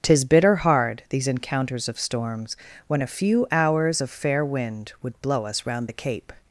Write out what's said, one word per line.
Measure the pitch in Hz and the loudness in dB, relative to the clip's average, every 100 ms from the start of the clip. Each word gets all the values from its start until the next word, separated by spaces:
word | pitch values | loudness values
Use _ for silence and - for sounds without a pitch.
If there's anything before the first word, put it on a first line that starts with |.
'Tis | - 151 | 6 4
bitter | 131 160 196 190 | 6 6 6 4
hard, | 165 143 117 110 _ | 4 4 2 -6 _
these | 135 131 | -2 -2
encounters | 127 - 135 131 123 113 | -4 -2 -2 -2 -4 -6
of | 113 | -6
storms, | - 120 117 113 113 - - - _ | -4 -4 -4 -6 -10 -14 -16 -20 _
when | 147 | -2
a | 131 | -2
few | - 196 233 247 | -2 2 2 2
hours | 165 156 156 160 160 | 2 2 2 2 0
of | 131 | -4
fair | - 151 139 | -2 -2 0
wind | 147 139 117 107 107 - | 0 -2 -4 -8 -12 -10
would | 127 - | -12 -6
blow | 135 135 107 | -2 -2 -2
us | 104 - | -6 -6
round | 120 | -6
the | 117 | -6
Cape." | - 143 110 - - _ | -6 -6 -6 -10 -20 _